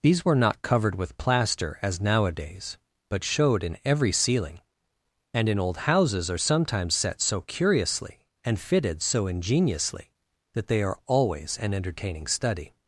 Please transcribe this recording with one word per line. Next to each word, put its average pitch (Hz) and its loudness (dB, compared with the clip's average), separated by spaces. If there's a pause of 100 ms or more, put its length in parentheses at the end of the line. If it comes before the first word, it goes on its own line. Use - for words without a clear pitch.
These 170 4
were 165 4
not 117 4
covered 107 2
with 92 -6
plaster 123 0
as 92 -2
nowadays, 92 -2 (300)
but 98 -4
showed 123 2
in 87 -4
every 139 2
ceiling; 90 0 (720)
and 113 2
in 101 2
old 90 0
houses 110 2
are 87 -2
sometimes 127 0
set - -4
so 95 0
curiously - -2 (180)
and 113 0
fitted 107 0
so 107 0
ingeniously, 92 -2 (420)
that 110 -4
they 110 2
are 95 -2
always 95 0
an 104 -2
entertaining 92 -6
study. 98 -4 (120)